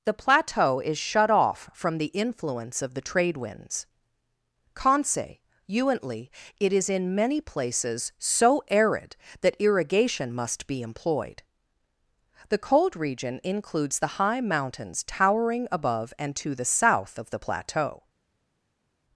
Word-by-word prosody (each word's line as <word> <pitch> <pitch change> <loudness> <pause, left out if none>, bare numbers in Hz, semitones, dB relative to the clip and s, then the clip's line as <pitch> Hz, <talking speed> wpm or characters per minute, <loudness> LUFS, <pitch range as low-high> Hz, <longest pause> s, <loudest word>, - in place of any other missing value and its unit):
The 215 - +1
plateau 270 - +4
is 155 +2 -3
shut 215 +7 +3
off 215 - +3
from 165 -3 -2
the 150 -1 -3
influence 155 - -4
of 135 -2 -7
the 135 - -8
trade 175 -4 +1
winds. 120 -4 -7 0.9
Conse 275 +1 +1 0.3
(uently, 195 - -2 0.3
it 200 -1 +2
is 195 -1 +3
in 185 -1 -1
many 230 +9 +1
places 120 - -3
so 250 +5 +4
arid 210 +1 +2 0.3
that - - +3
irrigation 195 - +2
must 120 -1 -4
be 135 -3 -6
employed. 115 -1 -5 1.1
The 210 - +2
cold 310 - +3
region 130 -4 -5
includes 175 -7 -2
the 155 -1 -3
high 205 +6 +1
mountains 130 - -3
towering 230 +5 +2
above 125 -9 -2
and 145 -1 -5
to 145 -4 -4
the 125 0 -6
south 230 - +3
of - - -12
the - - -7
plateau. - - -4
180 Hz, 130 wpm, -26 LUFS, 130-220 Hz, 1.1 s, plateau